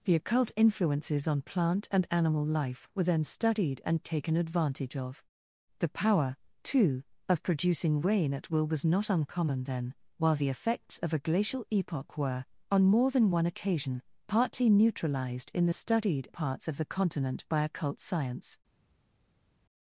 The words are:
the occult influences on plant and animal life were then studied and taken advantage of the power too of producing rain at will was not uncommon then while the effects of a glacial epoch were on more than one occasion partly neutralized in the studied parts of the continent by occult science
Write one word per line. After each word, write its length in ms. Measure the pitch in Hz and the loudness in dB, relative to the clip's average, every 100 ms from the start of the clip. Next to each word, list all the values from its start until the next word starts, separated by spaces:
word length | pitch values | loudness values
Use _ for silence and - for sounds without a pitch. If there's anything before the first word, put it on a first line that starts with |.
the 120 | - | 2
occult 360 | 165 - 240 240 | 0 2 0 0
influences 720 | - 220 - 170 143 - 147 151 | 4 2 4 0 0 -2 -2 0
on 160 | 147 | -2
plant 440 | - 180 170 185 - | -2 -2 0 -2 0
and 160 | 190 175 | 0 0
animal 340 | 175 165 156 | 0 0 0
life 460 | 151 156 135 127 - | 0 -2 -4 -6 -8
were 80 | - | -2
then 200 | 175 165 | 0 0
studied 600 | 151 - 226 220 160 135 | 0 0 0 0 -2 -2
and 180 | - 165 | -2 -2
taken 320 | - 156 - | -2 -4 0
advantage 640 | 165 165 170 151 139 131 135 | -2 0 0 -2 -2 -6 -6
of 260 | 127 131 _ _ _ _ _ _ | -8 -10 _ _ _ _ _ _
the 120 | 160 | -6
power 480 | - 214 190 135 135 - _ | 0 2 2 2 -4 -16 _
too 400 | - 269 180 131 - - - | -2 2 2 2 -8 -18 -2
of 140 | 170 | 0
producing 580 | - 156 180 175 160 151 | 0 0 0 2 0 0
rain 320 | 175 214 147 | 2 0 0
at 160 | 139 - | -2 -2
will 160 | 156 | -2
was 180 | 156 156 | 0 0
not 280 | 160 180 208 | 2 0 0
uncommon 540 | 175 151 - 160 131 | 0 0 -2 -2 -2
then 280 | 131 127 123 - - _ | -4 -4 -6 -10 -20 _
while 180 | 160 | 0
the 140 | 147 139 | 2 0
effects 480 | 131 - - - - | -2 -4 -4 -6 -6
of 140 | 165 | -2
a 60 | 156 | -2
glacial 480 | 160 170 208 262 - | 0 0 0 -4 -2
epoch 480 | 208 185 147 - - | -2 -2 -6 -6 -4
were 280 | 139 127 - - _ | -4 -4 -8 -18 _
on 100 | 196 | 4
more 280 | 190 220 262 | 6 4 2
than 180 | 269 214 | 2 2
one 160 | 170 | 2
occasion 560 | 170 - 196 156 135 127 - - | 0 -2 -2 -2 -2 -6 -8 -20
partly 440 | - 214 254 - 240 | -2 0 0 2 4
neutralized 840 | 202 226 - 156 139 131 123 - | 6 4 2 -2 -2 -4 -6 -4
in 120 | - | 0
the 80 | 170 | 0
studied 600 | 165 - 226 214 143 - | 0 0 0 2 -2 -4
parts 380 | - 147 131 - | -6 -4 -2 -6
of 100 | 143 | -4
the 80 | 151 | -4
continent 580 | 190 185 151 131 131 - | -2 -2 0 -2 -4 -2
by 160 | 156 | -2
occult 360 | 151 - 147 - | -2 -4 -6 -4
science 580 | - 170 131 127 - - _ _ _ _ _ _ _ _ _ _ _ _ | -4 -2 -4 -6 -10 -14 _ _ _ _ _ _ _ _ _ _ _ _